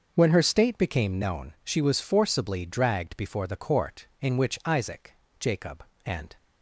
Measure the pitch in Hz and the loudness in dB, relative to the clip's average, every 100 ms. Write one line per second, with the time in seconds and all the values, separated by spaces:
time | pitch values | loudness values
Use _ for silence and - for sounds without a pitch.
0 | _ - 165 165 - - 240 - 185 135 | _ 4 6 6 4 2 2 2 0 2
1 | 101 92 98 80 67 - - 170 143 135 | 0 0 -2 -4 -10 -14 -4 0 2 0
2 | - 202 214 - 101 92 87 117 123 98 | 0 2 2 -2 -2 -4 -4 0 0 0
3 | 85 - 101 104 90 95 - 139 73 - | -4 -8 -6 -6 -6 -8 -2 0 0 -10
4 | - _ 135 123 131 - - 156 101 - | -20 _ -2 0 0 -2 -2 -2 -2 -10
5 | - _ _ _ 131 101 - - - _ | -18 _ _ _ -4 -4 -8 -14 -20 _
6 | - 85 87 - _ _ | -8 -8 -10 -20 _ _